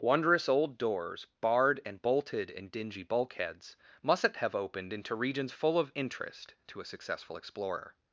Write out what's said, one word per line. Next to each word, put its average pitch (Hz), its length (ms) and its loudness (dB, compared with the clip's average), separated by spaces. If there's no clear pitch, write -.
Wondrous 160 480 4
old 135 300 2
doors, 95 480 -2
barred 127 440 4
and 101 160 -8
bolted 120 480 0
in 95 200 -10
dingy 104 340 -8
bulkheads, 90 720 -2
mustn't 165 360 2
have 110 180 0
opened 95 360 -4
into 104 220 -6
regions 131 380 -2
full 160 260 2
of 147 160 2
interest - 640 -6
to - 160 -12
a 90 40 -10
successful - 520 -8
explorer. 90 600 -6